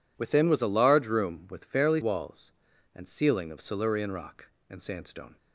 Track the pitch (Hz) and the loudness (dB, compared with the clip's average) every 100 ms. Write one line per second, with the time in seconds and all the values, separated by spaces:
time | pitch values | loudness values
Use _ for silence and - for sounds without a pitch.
0 | _ _ 113 147 165 156 110 104 127 147 | _ _ 2 4 4 2 2 4 6 6
1 | 113 110 95 82 92 95 - 135 151 160 | 4 -2 -2 -6 -14 -16 -4 0 2 2
2 | 113 92 73 - - _ _ _ _ - | 0 -2 -4 -12 -18 _ _ _ _ -16
3 | 92 - 147 104 82 78 - 101 110 107 | -14 0 2 2 -4 -10 -8 -2 -2 -2
4 | 104 92 82 - - _ _ 95 - 90 | -2 -6 -10 -18 -20 _ _ -12 -8 -8
5 | - - 62 - _ | -10 -14 -16 -20 _